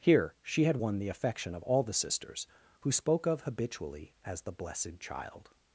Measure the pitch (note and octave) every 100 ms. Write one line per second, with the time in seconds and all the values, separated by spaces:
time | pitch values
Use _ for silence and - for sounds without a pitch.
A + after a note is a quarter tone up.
0 | - D3 D#2+ _ - - D#3 C#3 A2 G2+
1 | G2+ - B2+ - F#2 E2+ - B2+ A2 -
2 | - - - - - - _ _ C#3+ -
3 | - E3 E3+ D#3 - A2+ A#2 - D2+ C#2+
4 | - _ - F2 - F2+ E2+ - F2 E2
5 | - C2+ - G#2 G#2 _ _